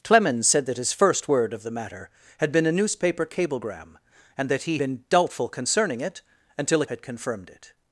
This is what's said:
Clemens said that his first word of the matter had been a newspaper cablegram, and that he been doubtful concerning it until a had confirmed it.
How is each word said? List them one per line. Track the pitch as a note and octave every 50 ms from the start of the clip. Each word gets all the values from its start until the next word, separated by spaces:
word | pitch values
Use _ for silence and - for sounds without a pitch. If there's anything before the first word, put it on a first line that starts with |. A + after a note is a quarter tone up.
| -
Clemens | - A3 A3+ G#3 D#3 B2 A#2 A2+
said | - - D3 C3
that | C3 B2
his | B2 B2 - -
first | - G3+ F#3 D#3 - -
word | - C#3+ B2+ A#2 G#2+ A#2
of | G#2 G2+
the | A#2
matter | A#2 A#2 A2+ G2 F2+ F#2 F#2 - _ _ _ - - _
had | D#3 D3+
been | C#3 E3 D#3+
a | D#3+
newspaper | E3 F#3 G#3 G#3 - _ - F3+ F3 - D#3+
cablegram, | D#3+ - - F3+ D#3+ C#3 B2 G#2+ A2 F#2+ E2 D#2 D#2+ D#2+ _ _ _ _ _ _ _ _
and | - C#3 C3
that | C#3 C3 -
he | E3 D#3+
been | C#3 C#3+ C3 C3 A#2 _ _
doubtful | F#3 F3 F3 C#3+ - - C3
concerning | A2+ - D3 B2+ - - G#3+ A3 F#3 B2+ A2+
it | C#3 F#3+ F#3 - _ _ _ _ _ _ _
until | - C#3+ - E3 D#3
a | C#3+
had | - B2 -
confirmed | - - A#2+ A2+ - B2+ A2+ G2+ F2+ -
it. | - _ - - _ _ _ _